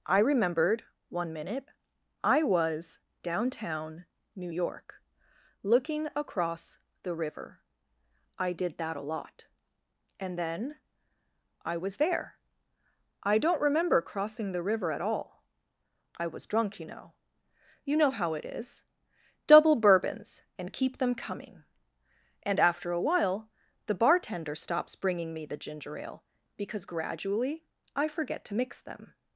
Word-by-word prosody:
I 185 +4 +5
remembered 210 - +3 0.3
one 175 -1 -3
minute 195 - -5 0.6
I 300 - +6
was 165 - +1 0.2
downtown 170 -5 -3 0.3
New 180 -2 -7
York, 175 +1 -5 0.6
looking 270 +9 +2
across 175 - -1 0.2
the 180 - -3
river. 160 -2 -6 0.8
I 180 -1 0
did 180 -2 -3
that 160 -1 -3
a - - -6
lot. 155 +3 -7 0.7
And 185 -2 -5
then 175 - -3 0.9
I 170 - -1
was 190 +3 -2
there. 335 +4 0 0.9
I 205 +2 +4
don't 325 +7 +3
remember 300 - +4
crossing 205 +2 -3
the 175 -1 -2
river 205 -3 0
at - - -4
all. - - -3 0.7
I 170 - -2
was 165 - -4
drunk, 215 -2 0
you - - -8
know. - - -14 0.7
You 290 +1 +1
know 300 -3 +6
how 170 -10 -1
it 150 - -6
is? 240 +1 -4 0.6
Double 305 0 +11
bourbons 200 -6 +4
and - - -7
keep 260 -1 -1
them 250 -1 +2
coming. 245 - -9 0.8
And 200 -1 0
after 175 0 +4
a 175 0 0
while 220 - +1 0.4
the 210 - 0
bartender 175 - +3
stops 170 +2 -1
bringing 170 -4 -2
me 160 -1 -7
the 145 - -7
ginger 150 -1 -8
ale - - -10 0.3
because 205 -1 -5
gradually 200 - -3 0.3
I 290 +2 +3
forget 310 0 -4
to 205 - -5
mix 245 +3 0
them. - - -11
195 Hz, 135 wpm, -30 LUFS, 170-250 Hz, 0.9 s, Double